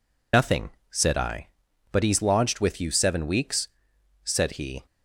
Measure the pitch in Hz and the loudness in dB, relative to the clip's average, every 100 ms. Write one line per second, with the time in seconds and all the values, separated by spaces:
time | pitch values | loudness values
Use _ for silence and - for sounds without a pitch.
0 | _ _ _ 120 - 73 52 _ _ - | _ _ _ 2 4 -2 -4 _ _ 0
1 | 80 67 60 55 - _ _ _ _ 101 | 0 0 -4 -6 -14 _ _ _ _ 0
2 | 110 101 104 101 120 - 98 - 85 - | 2 2 2 2 2 0 -2 0 -2 0
3 | 95 87 76 101 143 - - _ _ _ | 0 0 -2 -2 -2 -6 -6 _ _ _
4 | _ _ - - 80 - 67 65 - _ | _ _ -6 -2 -2 -4 -8 -10 -14 _